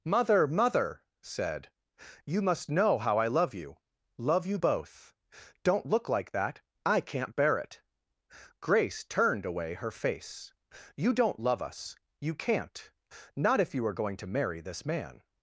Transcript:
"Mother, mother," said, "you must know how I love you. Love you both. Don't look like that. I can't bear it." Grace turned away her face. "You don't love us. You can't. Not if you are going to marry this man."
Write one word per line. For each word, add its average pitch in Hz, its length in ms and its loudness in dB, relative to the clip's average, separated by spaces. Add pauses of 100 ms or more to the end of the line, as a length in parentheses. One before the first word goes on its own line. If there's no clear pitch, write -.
"Mother, 196 440 4
mother," 156 560 0 (180)
said, 80 480 -4 (560)
"you 180 160 0
must 180 300 0
know 170 260 4
how 110 220 2
I 113 80 2
love 143 260 2
you. 76 240 -10 (400)
Love 165 300 0
you 202 100 -2
both. 131 580 -2 (480)
Don't 185 240 2
look 214 240 0
like 104 220 0
that. 101 300 -2 (260)
I 196 140 4
can't 127 340 -6
bear 143 240 4
it." - 220 -10 (800)
Grace 160 420 2
turned 170 420 0
away 85 300 -4
her 113 160 -6
face. - 640 -6 (420)
"You 202 180 0
don't 220 280 0
love 117 200 2
us. - 360 -10 (240)
You 156 160 -4
can't. - 560 -4 (420)
Not 214 240 2
if 180 160 0
you 123 120 0
are 104 60 0
going 101 260 -4
to 101 100 -10
marry 95 320 -2
this 87 240 -10
man." 104 360 -6 (220)